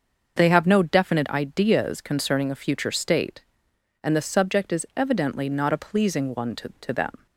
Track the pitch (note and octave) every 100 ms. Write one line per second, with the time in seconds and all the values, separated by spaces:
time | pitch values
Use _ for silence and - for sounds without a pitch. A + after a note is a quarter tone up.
0 | _ _ _ - E3+ F3 E3+ G3+ E3 F#3
1 | F#3 D#3+ C#3+ C#3+ C#3+ - G#3+ D#3+ - -
2 | - C#3+ - C#3 C#3 C#3 - C#3+ - -
3 | - D#3+ - - _ _ _ _ _ _
4 | D3+ D#3 - G3+ F#3+ G3+ F#3+ E3 - -
5 | C4+ A3 C#3+ - C#3 C#3 D3 D3+ - G#3+
6 | G#3+ D3+ C3+ A#2+ A#2+ G#2+ - - - A#2+
7 | D#2+ - _